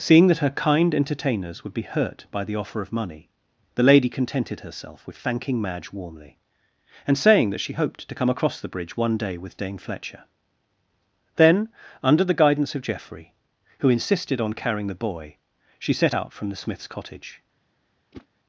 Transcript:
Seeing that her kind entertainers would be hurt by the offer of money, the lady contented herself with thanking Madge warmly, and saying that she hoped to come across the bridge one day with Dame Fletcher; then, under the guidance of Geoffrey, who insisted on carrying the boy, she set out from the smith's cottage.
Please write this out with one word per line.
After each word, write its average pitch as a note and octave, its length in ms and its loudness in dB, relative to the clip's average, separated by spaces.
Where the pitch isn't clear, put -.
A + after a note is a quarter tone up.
Seeing E3+ 280 8
that E3 100 4
her C#3+ 100 0
kind D#3 460 2
entertainers C3 680 -2
would G2+ 120 -12
be A2 80 -4
hurt - 480 -6
by G2+ 120 -6
the G#2 120 -6
offer G#2 260 -6
of F#2+ 100 -10
money, F2+ 380 -6
the B2 80 2
lady C3+ 260 8
contented A#2+ 520 -4
herself - 440 -16
with A2 100 -14
thanking B2+ 460 -4
Madge F2+ 320 -6
warmly, E2 460 -12
and C#3 100 4
saying D3+ 360 4
that A2+ 100 -6
she - 120 -8
hoped - 340 -4
to - 80 -10
come B2+ 140 0
across - 320 -2
the - 60 -8
bridge F2 300 -8
one A2+ 180 0
day G2+ 220 -4
with F#2 200 -12
Dame G2 200 -6
Fletcher; - 460 -12
then, F3+ 340 6
under D3 220 4
the F3+ 100 0
guidance D3 400 2
of C3+ 80 -6
Geoffrey, F2 500 -8
who C#3 80 6
insisted B2 520 0
on G#2+ 120 -2
carrying G#2+ 340 -4
the G2 80 -6
boy, E2+ 400 -8
she - 160 -2
set D#3 220 2
out G#2 200 -4
from - 160 -8
the F#2+ 140 -8
smith's - 240 -8
cottage. - 560 -14